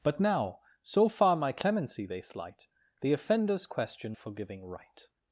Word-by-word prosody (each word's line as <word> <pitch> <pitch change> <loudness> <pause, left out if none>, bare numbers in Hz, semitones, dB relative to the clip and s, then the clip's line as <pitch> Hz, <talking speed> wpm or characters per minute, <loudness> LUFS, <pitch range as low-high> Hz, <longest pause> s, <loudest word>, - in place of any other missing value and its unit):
But 150 0 +1
now 200 -2 +1 0.2
so 215 +3 +5
far 205 -4 +5
my 145 -4 0
clemency 165 - -1
they 90 -1 -7
slight, - - -12 0.3
The 135 +2 +2
offenders 205 +3 +1
question 110 - -6
forgiving 100 -3 -11
right. 90 0 -15
150 Hz, 145 wpm, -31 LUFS, -, 0.3 s, so